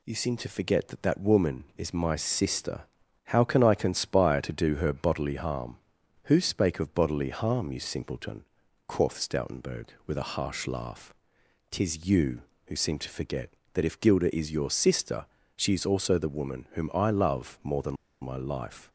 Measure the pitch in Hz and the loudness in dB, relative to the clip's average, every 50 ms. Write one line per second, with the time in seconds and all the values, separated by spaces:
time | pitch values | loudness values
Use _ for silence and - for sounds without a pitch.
0 | _ - 110 - - 123 120 117 - 95 - - 92 - 98 - - - - - | _ -8 -8 -4 -2 -2 -2 -4 -6 -8 -6 -6 0 2 2 2 2 -2 -14 -2
1 | - 95 - - 92 104 107 101 87 76 65 64 69 - _ - 82 - - 85 | -2 -2 -2 0 4 6 6 6 6 2 -2 -4 -12 -16 _ -12 -10 -4 -2 -2
2 | 85 82 78 78 - - - - 101 - - - - - - - - _ _ _ | 0 0 0 -2 -2 -4 0 0 0 0 0 -4 -6 -6 -8 -8 -12 _ _ _
3 | _ _ _ _ _ - - 117 120 - - 135 123 110 104 - - 95 90 - | _ _ _ _ _ 2 4 4 4 6 6 6 6 6 6 4 2 -2 0 -2
4 | - _ - 95 92 80 73 71 - - 78 - 85 78 73 71 85 76 69 69 | -4 _ 4 4 6 6 4 2 0 -4 -2 0 0 0 2 2 0 -2 -2 0
5 | - 85 78 - 73 73 69 67 90 82 71 67 62 60 - - _ _ _ _ | 0 0 0 0 -2 -4 -4 -4 -4 -4 -4 -4 -6 -8 -12 -16 _ _ _ _
6 | _ _ _ _ _ - 139 175 - - - - 104 90 - - 80 - _ - | _ _ _ _ _ 2 4 4 4 0 0 2 2 2 2 0 -6 -2 _ 0
7 | 85 73 76 71 71 65 64 - 107 113 123 127 95 71 65 64 - - - 67 | 2 2 2 -2 -2 -4 -4 -4 -2 -2 -2 -2 -4 -6 -8 -8 -8 -8 -8 -8
8 | 58 - 65 60 - - 52 52 - _ _ _ _ _ _ _ _ - - - | -6 -6 -10 -8 -8 -10 -10 -12 -16 _ _ _ _ _ _ _ _ -8 0 0
9 | 80 67 - - - - - 67 62 - 60 64 - 69 62 57 58 - - _ | 0 0 0 -6 -8 -4 -4 -4 -4 -4 -8 -10 -8 -10 -10 -10 -10 -14 -18 _
10 | _ - 78 67 65 - - - 67 69 67 - - 65 65 60 60 60 53 - | _ -6 -6 -6 -6 -6 -4 -4 -4 -4 -6 -6 -6 -6 -6 -6 -8 -10 -12 -14
11 | - - - _ _ _ _ _ _ _ _ _ _ _ - - 104 85 80 80 | -18 -20 -20 _ _ _ _ _ _ _ _ _ _ _ -2 -2 -2 -2 -2 -6
12 | 82 92 101 90 76 65 62 60 - _ _ _ _ - 80 - - - 78 69 | 2 4 4 4 4 2 -2 -8 -12 _ _ _ _ -10 -6 -4 -2 -2 -4 -4
13 | - - - - 82 - 76 65 60 - _ _ _ _ _ - 78 80 - _ | -6 -10 -8 -8 -6 -4 -4 -6 -6 -8 _ _ _ _ _ 0 0 0 -2 _
14 | - 107 98 90 85 87 - 82 78 78 78 76 71 69 - - - 185 180 - | 6 6 6 6 4 2 0 0 -4 -2 -2 -4 -2 -2 -2 2 2 2 2 2
15 | - - - 55 - _ _ _ _ _ _ - - - 98 87 - 98 98 95 | -4 -6 -8 -8 -8 _ _ _ _ _ _ -4 0 0 0 0 2 0 0 0
16 | - - 95 85 80 78 69 76 71 67 65 64 60 _ - 85 82 76 - 90 | 2 2 2 2 2 -2 -4 -4 -6 -6 -6 -10 -12 _ -6 -6 -4 -2 0 0
17 | 101 110 107 98 98 78 69 64 60 - - _ - 71 71 71 - 73 69 - | 0 2 2 2 2 2 0 -2 -6 -12 -18 _ -6 -4 -4 -2 -2 -4 -8 -8
18 | _ _ _ _ 65 64 65 65 65 69 69 65 58 50 - - - _ | _ _ _ _ -12 -10 -8 -8 -6 -6 -6 -6 -8 -10 -14 -18 -20 _